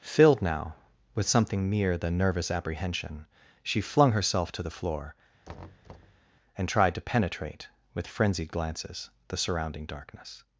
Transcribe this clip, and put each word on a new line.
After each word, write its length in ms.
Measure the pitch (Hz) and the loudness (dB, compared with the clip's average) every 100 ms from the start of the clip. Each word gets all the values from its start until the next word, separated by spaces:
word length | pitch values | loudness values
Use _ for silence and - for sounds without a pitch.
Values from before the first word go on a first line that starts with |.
Filled 400 | - - 156 135 | 0 8 8 8
now 320 | 90 78 80 - _ _ _ | 2 -2 -6 -12 _ _ _
with 160 | - 101 | -2 2
something 400 | 120 107 98 95 | 2 2 0 0
mere 260 | 104 98 | 0 0
than 220 | 85 85 87 | 0 0 2
nervous 320 | 95 87 - | 2 0 -2
apprehension, 760 | 87 85 80 90 87 82 76 76 _ - _ | -4 -4 -6 -6 -6 -8 -12 -14 _ -20 _
she 200 | - 110 | -4 -4
flung 320 | - - 139 | 0 4 6
herself 380 | 107 92 98 85 | 6 0 0 -2
to 120 | - | -4
the 80 | 87 | -8
floor, 420 | - 90 76 73 - _ _ - - 90 - - - - _ _ _ _ - | -4 -4 -4 -8 -16 _ _ -18 -16 -16 -20 -20 -20 -20 _ _ _ _ -6
and 100 | 90 | -2
tried 260 | 110 92 85 | 4 2 2
to 40 | |
penetrate, 680 | - 120 90 - 76 - - _ _ | -2 0 0 -4 -10 -10 -20 _ _
with 140 | 87 - | -8 -8
frenzied 420 | - 107 90 80 | 0 0 2 -4
glances, 600 | 85 80 80 - - - _ _ | -4 -4 -6 -10 -12 -16 _ _
the 80 | - | -6
surrounding 500 | - 85 80 73 76 | -2 -2 -2 -6 -10
darkness. 560 | 73 - - - - _ | -12 -14 -18 -18 -20 _